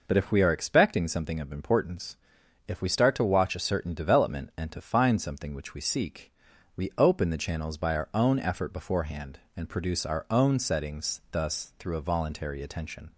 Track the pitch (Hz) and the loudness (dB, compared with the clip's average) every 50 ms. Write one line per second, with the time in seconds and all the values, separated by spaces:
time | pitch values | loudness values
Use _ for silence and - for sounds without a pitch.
0 | _ - 98 98 92 - 110 101 95 87 80 - - - - 156 196 - - 101 | _ 2 2 2 2 4 4 4 6 4 4 2 -4 4 6 6 6 6 2 -2
1 | 85 82 - 87 82 78 82 80 73 69 73 73 - - 113 113 - 85 87 87 | -2 0 -2 -4 -4 -2 -4 -4 -4 -6 -8 -10 0 2 2 2 2 -2 -10 -10
2 | - - - _ _ _ _ _ _ _ _ _ _ - 92 - 95 92 - - | -12 -16 -18 _ _ _ _ _ _ _ _ _ _ -8 -6 -4 -2 -4 2 6
3 | 123 131 131 - 123 101 95 95 92 90 - 87 - - 104 95 - 87 82 78 | 4 4 6 4 2 4 6 4 4 4 0 -6 -2 -2 -2 -2 -2 -4 -4 -2
4 | 78 78 117 143 95 - 71 69 64 - _ - 80 80 - - - - - 117 | 2 4 6 6 6 2 -2 -6 -8 -8 _ -8 -8 -8 -8 -12 -8 0 2 4
5 | 127 127 113 98 - - 73 - - 73 71 69 - - - 71 - - - 147 | 4 4 2 2 0 -6 -8 -8 -8 -8 -8 -10 -12 -12 -12 -8 -6 -4 -2 -2
6 | 101 73 _ - - _ _ _ _ _ _ _ _ _ _ - 95 - - - | -4 -4 _ -14 -20 _ _ _ _ _ _ _ _ _ _ -6 -6 -4 2 4
7 | 135 175 185 185 98 85 80 78 - - 85 80 78 78 78 - 85 82 80 78 | 4 4 4 4 0 0 0 -2 -2 -4 -2 -2 -4 -6 -6 -2 -2 0 0 0
8 | 76 _ - 107 117 131 131 139 - 90 87 - 92 - - 87 - - 95 87 | -2 _ 0 2 2 4 2 2 0 -2 -2 -2 -6 -6 -6 -10 -4 -2 -2 0
9 | 80 78 76 73 73 69 69 - _ _ _ 85 82 - - 95 82 90 87 - | 0 -2 -6 -8 -10 -12 -14 -18 _ _ _ -10 -10 -6 -6 -4 -2 -2 -2 -2
10 | - 80 80 80 - _ 110 120 135 139 135 127 - - 85 76 73 76 73 76 | -2 -2 -4 -4 -2 _ 2 2 4 4 2 0 0 0 -2 -2 -2 -4 -8 -8
11 | 78 - - - _ _ - 85 78 76 - - - - _ _ - 92 82 80 | -8 -8 -8 -10 _ _ -4 -2 -2 -2 -4 -8 -10 -16 _ _ -6 -4 -4 -4
12 | 76 87 85 85 80 78 76 - - 73 71 69 69 71 - 82 82 - - - | -2 -2 -2 0 -2 -4 -6 -6 -6 -6 -6 -6 -8 -8 -8 -8 -8 -8 -10 -14
13 | - 76 _ | -14 -18 _